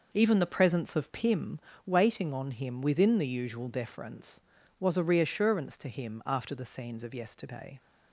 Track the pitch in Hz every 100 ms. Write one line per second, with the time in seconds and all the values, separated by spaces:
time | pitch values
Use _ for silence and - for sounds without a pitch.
0 | _ 196 220 208 175 - 185 170 - 160
1 | - - 233 190 110 127 - - - 180
2 | 220 - 165 135 135 117 131 123 143 143
3 | 208 233 135 123 123 117 123 123 113 -
4 | 117 117 - - _ _ _ _ 185 175
5 | 165 170 165 - 208 202 131 - 135 123
6 | 117 110 - 135 - 131 123 - 120 113
7 | 117 123 110 - 131 120 - 135 _ _
8 | _